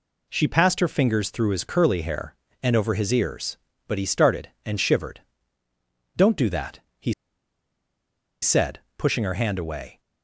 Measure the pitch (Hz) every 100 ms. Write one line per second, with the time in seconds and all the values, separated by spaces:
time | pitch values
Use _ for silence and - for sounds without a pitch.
0 | _ _ _ - 151 165 180 - 170 -
1 | 127 107 101 - 107 95 - 180 165 90
2 | 80 76 - _ _ _ 127 117 104 98
3 | 101 123 82 58 - - _ _ - 98
4 | 98 - 147 78 - _ - 104 - 123
5 | 85 - _ _ _ _ _ _ _ _
6 | _ - 202 208 113 80 71 - _ _
7 | 131 - _ _ _ _ _ _ _ _
8 | _ _ _ _ - 151 73 - _ -
9 | 143 - 98 90 110 92 80 76 - -
10 | _ _